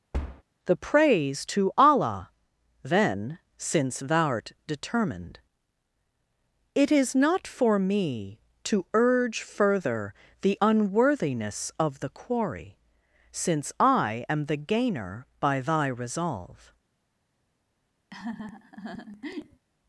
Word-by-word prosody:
"The - - +3
praise 180 - +3
to 195 -1 0
Allah, 255 - +5 0.5
then, 115 - 0 0.2
since 135 -8 -2
thou'rt 145 -5 0
determined. 150 - -5 1.3
It 280 +3 +3
is 275 -3 +3
not 310 +8 +3
for 225 -6 +1
me 145 - -3 0.2
to 195 -5 -1
urge 245 +1 +3
further 180 - -1 0.3
the 195 0 +1
unworthiness 205 - +1
of 155 -4 -2
the 140 - -6
quarry 210 - -6 0.5
since 155 -6 -2
I 215 - +3
am 150 -1 -2
the 155 -2 -2
gainer 150 - -3
by 140 -2 +1
thy 155 +1 0
resolve." 125 - -7
165 Hz, 85 wpm, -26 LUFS, -, 1.3 s, Allah